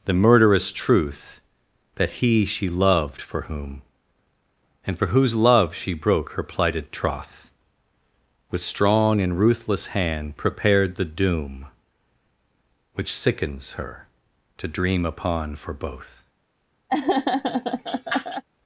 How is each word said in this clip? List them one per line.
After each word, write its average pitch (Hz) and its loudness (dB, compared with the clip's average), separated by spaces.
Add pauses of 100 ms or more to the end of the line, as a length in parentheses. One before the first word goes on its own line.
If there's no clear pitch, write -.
The 95 0
murderous 104 6
truth, - 0 (520)
that - -2
he 113 2
she 92 -4
loved 87 2
for - -8
whom 71 -8 (1040)
And 95 -4
for 95 0
whose 117 2
love 110 4
she - -6
broke 82 0
her 90 -6
plighted 82 -2
troth, - -6 (960)
With 90 -4
strong 107 2
and 90 0
ruthless 107 2
hand 78 -4
prepared 98 2
the 95 -2
doom, 78 -2 (1300)
Which - -4
sickens 71 -2
her 60 -12 (500)
to - -6
dream 90 0
upon 78 -4
for - -12
both. - -12 (2500)